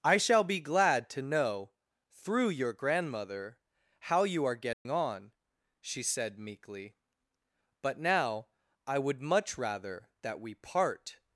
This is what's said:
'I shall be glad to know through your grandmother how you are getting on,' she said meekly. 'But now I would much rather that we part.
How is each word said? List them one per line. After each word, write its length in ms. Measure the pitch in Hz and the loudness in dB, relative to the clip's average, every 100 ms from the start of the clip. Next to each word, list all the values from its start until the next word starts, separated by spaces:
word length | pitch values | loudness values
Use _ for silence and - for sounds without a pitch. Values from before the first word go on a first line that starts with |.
'I 140 | 151 196 | 6 4
shall 260 | - 226 | 6 4
be 160 | 185 190 | 4 -2
glad 500 | 143 175 190 131 113 | 2 4 6 4 0
to 100 | 143 | -8
know 500 | 135 151 123 101 98 _ _ _ _ | 0 2 2 0 -8 _ _ _ _
through 400 | - - 233 240 | -14 -2 2 2
your 240 | 147 123 | 2 -2
grandmother 840 | 107 135 170 165 113 98 98 98 - _ _ _ _ | 0 0 0 0 -4 -6 -8 -10 -14 _ _ _ _
how 220 | - 170 | 0 2
you 220 | 202 170 | 2 2
are 100 | 135 | 0
getting 340 | 120 120 113 127 | 0 -4 -6 -4
on,' 420 | 160 147 98 104 _ _ _ _ _ | -2 -2 -6 -12 _ _ _ _ _
she 220 | - 135 | -10 -6
said 380 | 117 - 110 101 | -4 -2 -4 -6
meekly. 560 | 107 101 - 101 101 _ _ _ _ _ _ _ _ _ | -12 -12 -14 -12 -12 _ _ _ _ _ _ _ _ _
'But 160 | 135 135 | -6 -2
now 480 | 165 185 127 107 117 _ _ _ - | 0 2 2 -4 -10 _ _ _ -2
I 100 | 139 | 0
would 240 | 139 135 | 0 -2
much 380 | 147 190 202 - | 2 2 2 -4
rather 500 | 117 101 98 90 - _ | -4 -4 -8 -10 -14 _
that 160 | 110 92 | -8 -8
we 160 | 110 | -10
part. 640 | 104 - 180 170 101 - - _ | -12 -2 0 2 -2 -12 -20 _